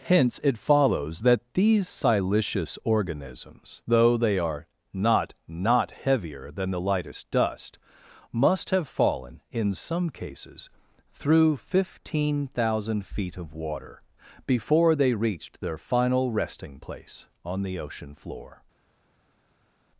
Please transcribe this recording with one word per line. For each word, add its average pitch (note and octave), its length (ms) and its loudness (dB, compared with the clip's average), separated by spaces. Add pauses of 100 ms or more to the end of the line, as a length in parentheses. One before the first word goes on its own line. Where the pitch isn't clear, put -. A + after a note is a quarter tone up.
Hence C#3+ 400 4
it C3+ 140 2
follows F#2 640 2
that B2 200 6 (120)
these G#3 340 4
silicious G#2 960 0
organisms, E2 1000 -4
though A#2 300 6
they A2 220 2
are D#2+ 280 -2 (280)
not G2 400 0 (120)
not G2 460 0
heavier D#2 580 -4
than F#2 200 -4
the F2+ 100 -2
lightest F2+ 500 -4
dust, - 480 -2 (540)
must D3 380 0
have F#3 180 0
fallen, C2+ 640 -2
in G#2 240 -2
some E3+ 360 -4
cases, - 600 -10 (420)
through D#3 440 2
fifteen D3 920 -2
thousand A2 600 -2
feet F2+ 300 -4
of D#2 180 -8
water, D2+ 480 -8 (440)
before D#3+ 480 2
they C3+ 200 2
reached G#2+ 460 -4
their D#2+ 180 -4
final B2 520 0
resting F#2 480 -6
place - 480 -14 (180)
on F#2+ 200 -4
the F#2 160 -4
ocean D2 340 -10
floor. B1+ 480 -12 (1400)